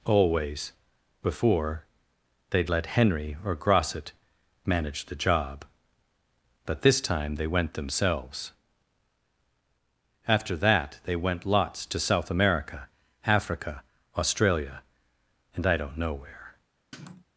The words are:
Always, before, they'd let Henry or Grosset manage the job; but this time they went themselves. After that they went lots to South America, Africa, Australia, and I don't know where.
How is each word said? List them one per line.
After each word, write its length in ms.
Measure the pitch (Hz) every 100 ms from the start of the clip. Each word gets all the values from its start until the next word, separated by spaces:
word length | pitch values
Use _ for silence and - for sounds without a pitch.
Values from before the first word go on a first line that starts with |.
Always, 680 | - 104 90 82 76 73 - _ _ _ _ _
before, 640 | - - 120 87 78 80 _ _ _ _ _ _ _
they'd 220 | 92 82
let 260 | 82 80
Henry 420 | - 113 80 76 76
or 120 | 98 82
Grosset 560 | - 95 82 - - _ _ _ _ _
manage 420 | - 87 78 76 -
the 100 | 71
job; 480 | 95 82 69 69 - _ _ _ _ _ _ _ _ _
but 180 | - 78
this 180 | 135 127
time 340 | - 82 76
they 120 | 76 78
went 260 | 87 85
themselves. 800 | - 69 - 95 76 65 - - _ _ _ _ _ _ _ _ _ _ _ _ _ _ _ _ _
After 300 | - 110 -
that 460 | 82 101 101 73 -
they 140 | - 87
went 280 | 90 87
lots 400 | 98 101 87 - -
to 120 | 87
South 320 | - 95 -
America, 560 | 87 101 80 - 71 - _ _ _ -
Africa, 560 | 104 - 85 - 73 _ _ _ -
Australia, 680 | 82 - 107 82 69 67 _ _ _ _ _ _ _
and 120 | - 92
I 80 |
don't 240 | 82 73 76
know 140 | 82
where. 420 | 69 67 - - _ _ _ _ - - - _